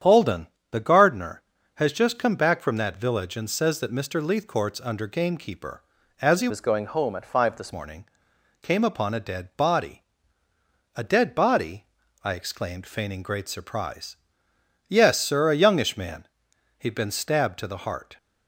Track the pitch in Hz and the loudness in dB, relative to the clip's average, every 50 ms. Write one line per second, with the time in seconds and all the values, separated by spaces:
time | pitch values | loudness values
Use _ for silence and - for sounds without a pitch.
0 | - 180 208 233 202 127 95 85 80 _ _ _ _ _ - 113 113 - 165 190 | 8 8 8 8 8 4 0 -2 -6 _ _ _ _ _ -8 -6 2 6 8 8
1 | 202 190 131 98 87 82 80 - _ _ _ _ _ _ _ - 151 147 - - | 8 6 4 -2 -8 -10 -10 -14 _ _ _ _ _ _ _ -2 -2 -2 2 2
2 | 233 233 233 - - 247 196 127 151 160 170 165 - 143 113 110 110 101 90 92 | 0 0 0 0 -2 -2 2 2 2 2 2 2 0 -2 0 0 -2 -2 -4 -4
3 | 110 127 120 104 90 90 - 113 110 107 - - 156 160 151 - 131 101 113 131 | -4 -2 -2 -2 -4 -4 -8 -8 -8 -6 -4 0 0 0 0 -2 -6 -4 -4 -6
4 | 143 - - 165 151 160 202 220 214 - - 113 104 104 - - - 123 110 101 | -6 -4 -4 -4 -2 0 -2 -2 -4 -2 -2 0 0 0 -4 -6 -6 -6 -4 -4
5 | 110 101 - 165 170 175 175 147 - - 87 - - 67 - - _ _ _ _ | -6 -6 -2 -2 -2 -2 -4 -6 -8 -12 -12 -10 -12 -12 -12 -14 _ _ _ _
6 | _ _ _ _ 131 147 170 185 247 247 220 - - - 107 107 104 - - 160 | _ _ _ _ 4 4 4 4 2 -4 -4 -2 0 0 0 0 -2 -4 -2 -2
7 | 147 120 95 90 - - - 127 120 110 - - 101 - - 87 73 71 78 80 | -2 -2 -4 -6 -10 -2 2 2 2 2 0 -4 -14 -12 -10 -12 -10 -12 -14 -18
8 | 104 _ _ _ _ _ _ _ _ _ _ _ - - 170 208 233 226 - - | -18 _ _ _ _ _ _ _ _ _ _ _ -2 0 0 2 2 0 0 -2
9 | 110 101 110 117 104 - 92 92 90 - _ - 143 165 175 151 - 73 - _ | -2 -2 -2 -4 -6 -6 -8 -8 -10 -12 _ 0 2 2 2 0 -2 -4 -16 _
10 | _ _ _ _ _ _ _ _ _ _ _ _ _ _ _ _ _ _ _ - | _ _ _ _ _ _ _ _ _ _ _ _ _ _ _ _ _ _ _ -10
11 | 117 - 180 226 247 135 - 151 180 233 262 131 90 78 90 107 _ _ _ _ | -4 0 2 2 2 2 2 2 2 2 2 0 -2 -4 -10 -16 _ _ _ _
12 | _ _ _ _ - 101 92 90 - - - - 104 87 90 92 92 - - - | _ _ _ _ -6 -6 -6 -4 -6 -10 -6 -6 -6 -6 -6 -10 -12 -10 -8 -6
13 | 107 101 98 95 90 - 101 101 98 - - 98 90 - - 110 92 76 - - | -6 -6 -6 -8 -6 -6 -6 -6 -6 -8 -12 -12 -12 -8 -6 -6 -6 -6 -8 -12
14 | - - - _ _ _ _ _ _ _ _ _ _ _ _ _ _ _ 185 220 | -16 -18 -18 _ _ _ _ _ _ _ _ _ _ _ _ _ _ _ 4 6
15 | 226 160 104 - - - 143 143 156 160 151 147 185 214 202 151 110 - - 110 | 6 6 6 2 -2 -2 0 2 2 2 4 6 6 6 6 4 0 -2 -4 -6
16 | 92 85 80 - - _ _ _ _ _ _ _ _ _ _ _ - 120 104 - | -8 -8 -10 -12 -16 _ _ _ _ _ _ _ _ _ _ _ -6 -6 -4 -2
17 | 110 101 - - - - 151 151 135 104 92 - - 90 98 90 - 117 90 - | -4 -4 -4 -6 -2 0 0 2 2 0 -2 -8 -10 -10 -10 -8 -6 -8 -8 -8
18 | - _ - _ _ _ _ _ _ | -10 _ -20 _ _ _ _ _ _